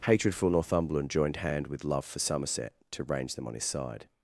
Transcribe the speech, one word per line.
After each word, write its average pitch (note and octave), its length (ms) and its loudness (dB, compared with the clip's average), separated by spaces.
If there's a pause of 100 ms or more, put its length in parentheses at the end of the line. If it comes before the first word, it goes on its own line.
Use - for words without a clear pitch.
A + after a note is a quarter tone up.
Hatred A2 300 4
for F#2 160 2
Northumberland D#2+ 600 2
joined D2+ 280 2
hand D2 300 -2
with C#2 160 -6
love C#2+ 220 0
for - 140 -10
Somerset C#2 540 -2 (180)
to - 120 -6
range C2 320 -2
them C2 120 -6
on A#1 80 -6
his A1+ 100 -6
side. B1 420 -6 (180)